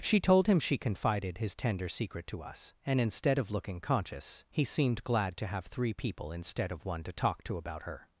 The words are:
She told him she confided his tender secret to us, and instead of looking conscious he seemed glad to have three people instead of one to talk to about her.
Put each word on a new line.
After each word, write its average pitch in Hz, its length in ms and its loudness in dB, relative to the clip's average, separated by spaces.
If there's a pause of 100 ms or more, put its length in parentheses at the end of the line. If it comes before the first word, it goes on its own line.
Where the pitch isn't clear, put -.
She - 180 6
told 185 280 8
him 190 120 8
she 139 200 0
confided 104 580 0
his 110 180 -2
tender 95 320 0
secret - 400 -4
to 87 140 -8
us, - 320 -10 (100)
and 135 160 2
instead 127 380 2
of 107 140 -2
looking 95 280 -4
conscious - 720 -2
he 147 160 0
seemed 127 380 0
glad 101 340 0
to 107 100 -4
have 92 180 -4
three 123 280 -2
people 85 380 -6
instead 85 400 -4
of 85 140 -8
one 82 180 -4
to 90 100 -8
talk - 300 0
to 98 140 -4
about 80 260 -8
her. - 240 -10 (120)